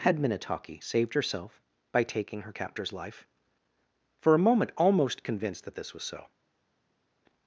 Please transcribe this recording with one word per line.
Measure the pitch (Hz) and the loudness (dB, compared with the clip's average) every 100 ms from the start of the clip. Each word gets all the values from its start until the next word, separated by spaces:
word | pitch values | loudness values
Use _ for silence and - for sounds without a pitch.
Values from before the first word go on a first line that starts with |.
Had | 175 160 | 2 2
Minnetaki | 135 98 - 85 - 78 | 0 -2 -4 -6 -8 -16
saved | - 117 117 | -2 0 0
herself | 151 135 92 95 _ _ _ _ | -2 -4 -8 -10 _ _ _ _
by | 123 | -2
taking | 117 110 104 107 | -2 -4 -6 -10
her | 107 | -12
captor's | - 92 - 95 | -8 -8 -8 -10
life? | 92 90 - _ _ _ _ _ _ _ _ _ _ | -10 -12 -14 _ _ _ _ _ _ _ _ _ _
For | 160 | 4
a | 156 | 6
moment | 202 240 151 - | 6 4 0 2
almost | 180 190 131 - | 4 6 2 0
convinced | - 107 104 90 | -6 -4 -4 -6
that | - - | -10 -10
this | - | -12
was | 80 | -12
so. | - 76 - _ _ _ _ _ _ _ _ _ _ _ | -12 -12 -14 _ _ _ _ _ _ _ _ _ _ _